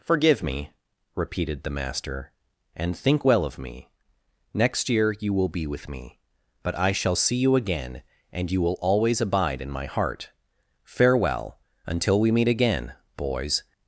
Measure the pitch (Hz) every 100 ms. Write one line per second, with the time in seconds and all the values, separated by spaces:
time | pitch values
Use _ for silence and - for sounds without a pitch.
0 | - 165 156 135 78 67 71 _ _ _
1 | _ - 85 - 78 71 73 71 67 -
2 | - 67 65 _ _ _ _ - 87 82
3 | 131 147 135 113 73 67 65 60 - _
4 | _ _ _ _ _ 104 123 - - 113
5 | 110 101 104 98 92 85 76 71 - 65
6 | 62 _ _ _ _ _ 90 87 92 95
7 | 95 - - 123 131 131 101 80 64 64
8 | _ _ _ - 90 92 85 92 92 104
9 | 113 117 107 98 85 65 67 67 71 -
10 | 78 53 - _ _ _ _ _ _ -
11 | 123 127 85 58 53 - _ _ - 85
12 | 104 101 113 117 117 113 120 76 58 -
13 | _ - 69 65 71 - _ _